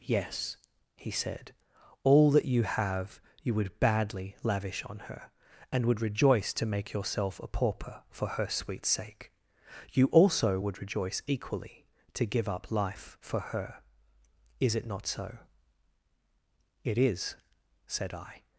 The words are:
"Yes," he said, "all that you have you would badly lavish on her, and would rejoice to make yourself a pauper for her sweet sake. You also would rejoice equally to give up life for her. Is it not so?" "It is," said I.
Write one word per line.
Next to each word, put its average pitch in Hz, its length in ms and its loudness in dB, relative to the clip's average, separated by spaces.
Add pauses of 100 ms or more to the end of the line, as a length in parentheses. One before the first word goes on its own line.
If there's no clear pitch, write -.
"Yes," - 560 -4 (380)
he - 160 -10
said, - 420 -8 (500)
"all 147 280 8
that 147 140 6
you 120 180 2
have 95 580 -2 (220)
you 120 100 0
would 104 260 -2
badly 107 640 0
lavish 98 420 -2
on 104 140 -12
her, - 320 -14 (400)
and 123 140 2
would 117 160 2
rejoice 113 520 4
to - 120 -2
make 101 260 -2
yourself 98 480 -4
a - 80 -10
pauper - 640 -2
for - 200 -4
her 104 200 -4
sweet - 360 -6
sake. - 460 -6 (600)
You 131 160 6
also 135 520 6
would 95 220 -2
rejoice 98 460 -4
equally - 600 -6 (280)
to 117 120 -2
give 104 220 -2
up 95 240 -6
life 101 480 -4
for - 200 -4
her. - 420 -8 (760)
Is 117 140 2
it 113 120 -2
not 101 200 -6
so?" 98 320 -8 (1500)
"It 110 140 0
is," 117 380 0 (500)
said - 280 -6
I. - 280 -14 (180)